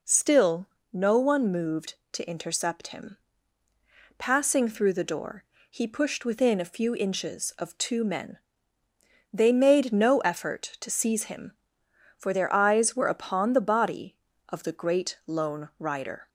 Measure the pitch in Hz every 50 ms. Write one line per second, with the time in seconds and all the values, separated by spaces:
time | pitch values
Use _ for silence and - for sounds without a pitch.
0 | _ - - - - - 302 277 208 170 165 175 190 _ _ _ _ _ - 180
1 | 185 202 214 240 254 285 285 285 254 202 180 175 165 160 160 160 - - - _
2 | _ _ - - - - 175 160 - 170 170 - - 170 170 - - - - -
3 | - - 196 _ _ _ _ _ _ _ _ _ _ _ _ _ _ _ _ -
4 | - _ _ _ - - 254 285 285 - - 277 247 226 220 - 208 196 180 180
5 | 170 - 165 - - - - 196 _ _ _ _ _ _ - - 233 226 - -
6 | 294 277 - - - 240 220 - 262 240 214 185 175 175 - - 226 233 240 -
7 | 202 196 185 - - 156 - - - - - - 175 - - _ - - 247 233
8 | 226 208 175 143 - - - _ _ _ _ _ _ _ _ _ _ _ _ _
9 | _ _ _ _ _ _ - 190 220 233 247 247 269 277 285 294 269 247 214 202
10 | 214 247 277 269 - - 175 - - 156 - - - - - _ - 220 - -
11 | - 226 220 214 - - 175 - - - _ _ _ _ _ _ _ _ _ _
12 | _ _ _ _ - 196 190 196 180 - - 202 202 208 214 220 226 - - 254
13 | - - - - - - 190 185 196 233 254 262 196 208 214 233 226 180 - -
14 | - 185 _ _ _ _ _ _ _ - - 156 - 165 160 - - 170 175 185
15 | 180 - - _ _ - 160 160 156 151 147 151 147 147 _ _ 160 156 143 139
16 | 131 - - - - _